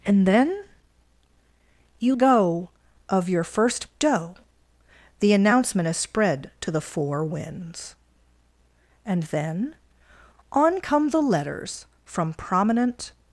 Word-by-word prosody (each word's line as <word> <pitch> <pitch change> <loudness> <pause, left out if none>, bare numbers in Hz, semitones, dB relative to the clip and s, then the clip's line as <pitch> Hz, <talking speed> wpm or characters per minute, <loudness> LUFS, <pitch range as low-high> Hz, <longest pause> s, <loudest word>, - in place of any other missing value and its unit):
And 200 -1 +5
then 275 - +3 1.3
you 255 +3 +2
go 190 -10 +3 0.4
Of 185 -2 0
your 170 -2 0
first 240 +7 -1
"dough." 210 - 0 0.8
The 205 0 +5
'Announcement' 210 -2 +4
is 165 - -2
spread 175 -7 -1
to - - -6
the 155 -3 -2
four 145 -1 -4
winds: 165 +2 -9 1.1
And 180 -4 -2
then 160 - -5 0.8
On 325 +6 +3
come 295 -1 +1
the 320 +1 +2
letters 175 - -3 0.2
from 160 - -4
prominent 230 +9 -1
195 Hz, 110 wpm, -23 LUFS, 165-245 Hz, 1.3 s, And